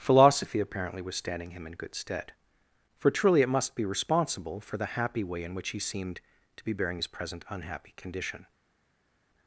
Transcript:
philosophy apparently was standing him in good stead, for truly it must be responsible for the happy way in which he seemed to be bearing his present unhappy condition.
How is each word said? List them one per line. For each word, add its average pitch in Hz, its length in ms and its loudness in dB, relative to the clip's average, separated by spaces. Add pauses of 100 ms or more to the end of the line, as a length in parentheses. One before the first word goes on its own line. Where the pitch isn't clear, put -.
philosophy 135 580 8
apparently 95 420 -4
was 90 140 -8
standing 87 360 -6
him 87 160 -12
in 82 60 -12
good - 200 -10
stead, - 380 -6 (680)
for - 140 6
truly 175 300 6
it 127 80 2
must 131 260 0
be 113 100 -2
responsible 98 720 -2
for - 180 -10
the 101 200 -6
happy 117 260 -2
way 87 200 -4
in 85 100 -8
which 95 160 -6
he 107 100 -8
seemed 92 400 -6 (380)
to - 60 -20
be 110 100 -2
bearing 90 240 -2
his 85 120 -6
present 87 420 -8
unhappy 85 480 -8
condition. - 480 -8 (1000)